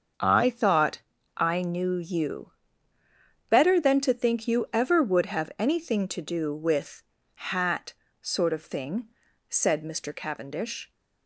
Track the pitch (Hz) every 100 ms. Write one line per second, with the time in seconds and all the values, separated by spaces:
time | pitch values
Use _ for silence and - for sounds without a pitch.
0 | _ _ 190 - 247 240 208 160 151 -
1 | _ _ _ - 165 175 180 175 180 180
2 | 170 175 147 67 - _ _ _ _ _
3 | _ _ _ _ _ 226 330 370 285 277
4 | 269 240 233 233 226 240 - 220 254 349
5 | 233 180 180 185 156 - 226 330 330 214
6 | 190 - 151 170 151 151 160 147 143 -
7 | _ _ _ _ - 185 180 165 - -
8 | _ _ - - 170 156 - 147 135 202
9 | 233 _ _ _ _ - 202 156 156 160
10 | - - 151 147 139 151 220 - - _
11 | _ _